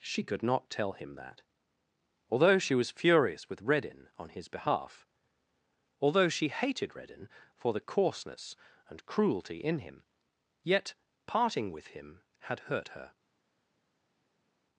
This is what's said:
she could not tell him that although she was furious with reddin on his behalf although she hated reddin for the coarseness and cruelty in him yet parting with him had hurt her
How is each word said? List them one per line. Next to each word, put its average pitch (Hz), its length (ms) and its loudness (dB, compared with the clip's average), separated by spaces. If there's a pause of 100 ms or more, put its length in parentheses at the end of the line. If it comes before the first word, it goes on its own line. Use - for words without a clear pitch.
she - 200 -4
could 98 180 -2
not 123 280 0
tell 98 240 -2
him 71 220 -12
that 65 280 -16 (840)
although 165 280 6
she 180 180 0
was 123 140 2
furious 143 600 4
with 92 120 -10
reddin 110 560 -2
on 85 120 -10
his 90 180 -12
behalf - 580 -2 (960)
although 170 260 4
she 160 200 0
hated - 500 -4
reddin 98 340 -16 (280)
for 117 160 -2
the 104 80 -2
coarseness - 760 -2 (340)
and - 160 -18
cruelty 104 540 0
in 156 220 -2
him 69 240 -18 (580)
yet 190 320 -2 (320)
parting 147 460 0
with 78 160 -14
him 76 320 -18 (200)
had - 200 -6
hurt - 280 -6
her 67 240 -16 (1700)